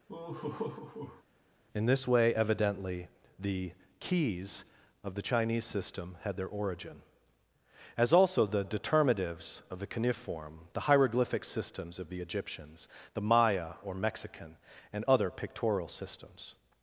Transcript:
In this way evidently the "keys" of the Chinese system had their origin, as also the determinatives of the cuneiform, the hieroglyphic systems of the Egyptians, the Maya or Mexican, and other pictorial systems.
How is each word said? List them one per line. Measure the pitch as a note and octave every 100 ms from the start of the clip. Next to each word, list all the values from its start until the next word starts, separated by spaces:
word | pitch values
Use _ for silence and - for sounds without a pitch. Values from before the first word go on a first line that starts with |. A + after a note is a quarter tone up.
| _ F#3 - - C#3+ - - - C#3+ D3 C3+ - _ _ _ _ _
In | G#2
this | A2+ B2+ B2+
way | B2 A#2
evidently | A2 A2 G#2 G#2 G2 F#2+ F2+ F2+ _ _ -
the | G2 F#2+ F2+ - _ _
"keys" | - F3+ C#3 F2+ G2 - - _ _ _
of | G2+
the | G2
Chinese | - A#2+ A2+ A2+
system | - G2+ F#2 - F2+ F2
had | G#2+ F#2+
their | F#2
origin, | G#2 G2+ F2 E2 C#2+ - _ _ _ _ _ _ - - -
as | A#2+
also | F3 F#3+ - G#2+
the | G#2
determinatives | G2 G#2+ - D#3 C#3+ G2+ F2 E2 - - -
of | F#2
the | G2
cuneiform, | - A#2+ A#2+ - D#2+ D2+ D#2+ E2
the | -
hieroglyphic | - C#3+ C3 A#2+ B2 A2
systems | - A#2 - - F2 E2+
of | E2
the | F2+
Egyptians, | F2 G2+ - - D2+ D#2+ - - -
the | -
Maya | G#2 A#2 A2+ F#2+ E2 E2+
or | G2+
Mexican, | F#2 G#2+ - - - D#2+ E2+ _ - -
and | G#2+ A2+
other | C3 F#2+
pictorial | - G#2+ - A2+ G2+ E2+
systems. | - F#2 - - - - - _ _